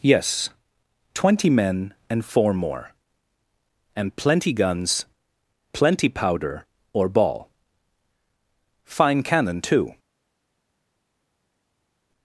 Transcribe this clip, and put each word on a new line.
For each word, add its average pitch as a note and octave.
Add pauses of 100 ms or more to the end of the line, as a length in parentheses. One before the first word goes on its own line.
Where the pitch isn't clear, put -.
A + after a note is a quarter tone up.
"Yes, - (640)
twenty G3
men G2 (160)
and A2+
four G#2+
more, D2+ (1000)
and G2+
plenty D#3+
guns, F#2 (680)
plenty D3+
powder D#2 (260)
or G2
ball. F#2 (1300)
Fine C#3+
cannon, G2
too." G2+ (2250)